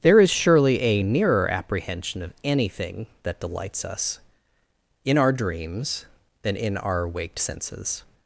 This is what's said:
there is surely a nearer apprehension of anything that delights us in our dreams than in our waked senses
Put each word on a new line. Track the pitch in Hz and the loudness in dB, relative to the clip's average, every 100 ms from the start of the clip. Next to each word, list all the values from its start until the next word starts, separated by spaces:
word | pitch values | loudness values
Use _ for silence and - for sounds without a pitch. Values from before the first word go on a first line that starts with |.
there | 165 214 | 8 8
is | 190 | 8
surely | - 180 160 139 123 | 4 4 6 6 2
a | 120 104 | 2 2
nearer | 98 135 208 107 - | 2 2 2 2 0
apprehension | 92 - 95 - 90 - 92 | -4 -4 -6 -4 -8 -8 -10
of | 85 - | -10 -8
anything | 143 143 104 - 90 95 113 _ | -2 0 -2 -4 -10 -8 -14 _
that | - - | -8 -6
delights | 87 87 95 - | -8 -8 -8 -10
us | 90 95 - - _ _ _ _ _ _ _ _ | -10 -8 -8 -8 _ _ _ _ _ _ _ _
in | 131 147 | 0 2
our | 131 | 2
dreams | 131 98 82 80 95 147 - - _ _ _ | 0 -4 -4 -8 -8 -8 -10 -14 _ _ _
than | 107 | -6
in | 101 110 98 | -4 -4 -4
our | 101 90 | -2 -2
waked | 85 87 85 - | -2 -6 -8 -8
senses | - - - - 101 - - _ | -8 -8 -12 -10 -10 -10 -14 _